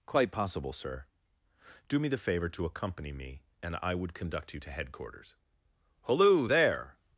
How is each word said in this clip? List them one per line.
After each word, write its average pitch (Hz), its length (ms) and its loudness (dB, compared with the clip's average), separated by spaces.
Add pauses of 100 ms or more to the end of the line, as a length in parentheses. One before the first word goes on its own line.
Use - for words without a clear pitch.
"Quite 127 260 4
possible, 90 420 -2
sir; 67 320 -8 (800)
do 143 120 2
me 151 80 2
the 131 100 0
favor 87 320 0
to 85 160 -2
accompany 78 460 -6
me 67 320 -12 (200)
and 85 180 -6
I 90 140 -2
would 90 180 -4
conduct 80 400 -6
you 73 80 -10
to - 100 -12
headquarters." 67 640 -12 (680)
"Halloo, 165 460 6
there!" 104 520 2 (180)